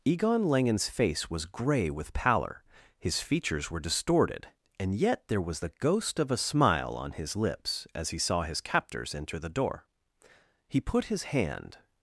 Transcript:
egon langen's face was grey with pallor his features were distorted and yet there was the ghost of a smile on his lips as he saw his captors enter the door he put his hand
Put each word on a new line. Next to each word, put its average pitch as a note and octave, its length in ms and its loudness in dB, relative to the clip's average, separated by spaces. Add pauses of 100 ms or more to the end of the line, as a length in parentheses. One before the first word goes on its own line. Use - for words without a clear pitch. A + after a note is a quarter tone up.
egon G#3+ 400 2
langen's C3 460 4
face - 400 0
was E2 160 -4
grey A#2 460 0
with D2+ 220 -8
pallor G2 500 0 (340)
his - 220 -2
features - 500 -2
were E2+ 100 -4
distorted G#2+ 680 0 (320)
and F#2+ 160 0
yet G#3 320 0
there G#2 140 2
was E2+ 200 -4
the E2+ 200 -6
ghost F#3 400 0
of C#3 120 0
a B2 60 2
smile E2 560 4
on C2+ 180 -6
his D#2+ 240 -6
lips - 580 -2
as D#2+ 180 -4
he E2+ 60 -6
saw F2 260 0
his D2+ 180 -4
captors - 520 -4
enter D2+ 260 -8
the D#2+ 100 -8
door A2 380 -4 (840)
he C3+ 100 2
put A#3 260 0
his G#3 180 -4
hand C#2 560 -4 (240)